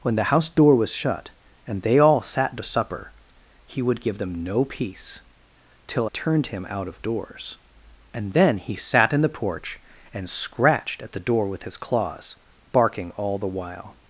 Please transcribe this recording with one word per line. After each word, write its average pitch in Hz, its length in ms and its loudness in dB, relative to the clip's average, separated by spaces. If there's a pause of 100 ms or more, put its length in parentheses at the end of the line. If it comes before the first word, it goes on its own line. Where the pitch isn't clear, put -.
When 120 140 0
the 107 100 2
house 160 260 2
door 147 260 8
was 110 180 2
shut - 380 -4 (360)
and 101 140 -4
they 117 180 4
all 151 220 6
sat - 360 -2
to 110 60 -8
supper, - 500 -4 (520)
he - 160 -6
would 120 200 0
give 101 160 -2
them 90 260 -6
no 104 220 0
peace, - 560 -8 (640)
till 113 240 -2
turned 156 420 0
him 92 220 -8
out 98 180 -6
of 90 160 -12
doors. - 540 -6 (560)
And 104 200 -6
then 147 260 4
he 101 160 -8
sat - 380 4
in 147 80 2
the 151 80 2
porch 92 500 -6 (340)
and 95 160 -8
scratched - 720 0
at 113 120 -14
the 95 80 -6
door 110 260 2
with 98 160 -6
his - 140 -10
claws, - 600 -4 (360)
barking 104 400 2
all 101 260 -4
the 101 80 -4
while. 92 500 -8 (120)